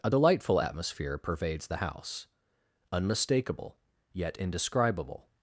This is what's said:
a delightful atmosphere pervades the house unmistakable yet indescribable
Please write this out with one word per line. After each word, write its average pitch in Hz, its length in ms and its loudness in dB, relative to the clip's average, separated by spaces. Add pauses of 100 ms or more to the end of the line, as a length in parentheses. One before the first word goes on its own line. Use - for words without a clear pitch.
a 113 60 2
delightful 135 540 6
atmosphere 71 580 -2
pervades 82 520 -4
the 82 80 -4
house - 520 -6 (680)
unmistakable 104 840 0 (340)
yet 87 260 -4
indescribable 92 880 -2 (140)